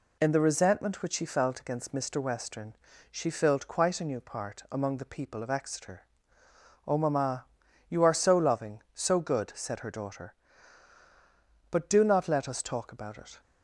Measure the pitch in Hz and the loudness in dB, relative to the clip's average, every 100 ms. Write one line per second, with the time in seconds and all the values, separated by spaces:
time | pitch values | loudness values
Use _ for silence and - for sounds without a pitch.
0 | _ _ 156 156 156 147 180 208 202 190 | _ _ 2 4 4 4 2 2 -2 -6
1 | 175 - 170 147 127 127 - 120 - 135 | -6 -6 -2 0 0 -2 -8 -8 -6 -6
2 | - 151 131 117 - - 107 - _ - | -4 -4 -4 -4 -8 -12 -14 -16 _ -20
3 | _ - 170 - 156 139 - - 170 - | _ -6 -6 2 4 4 0 2 2 2
4 | 165 123 - 117 101 - - 139 139 135 | -6 -6 -8 -8 -8 -10 -8 -4 -2 -4
5 | - - 139 110 117 135 - - - 92 | -8 -10 -8 -8 -4 -4 -4 -12 -12 -18
6 | _ _ _ _ _ _ - _ - 147 | _ _ _ _ _ _ -20 _ -2 0
7 | 156 143 135 127 - _ _ _ _ 170 | 2 2 0 -2 -10 _ _ _ _ 4
8 | 165 160 - 180 156 117 107 104 _ - | 4 6 4 6 6 2 -2 -14 _ -8
9 | - 180 156 123 101 - - 117 113 110 | 0 0 2 0 0 -8 -8 -6 -6 -8
10 | 101 - 90 _ _ _ - - - - | -10 -10 -16 _ _ _ -20 -20 -20 -20
11 | - _ _ _ _ _ _ 175 - 208 | -20 _ _ _ _ _ _ -4 4 4
12 | 214 190 175 147 135 123 - 123 - - | 6 4 2 -2 -2 -8 -6 -6 -6 -14
13 | 104 107 - - _ _ | -14 -14 -18 -20 _ _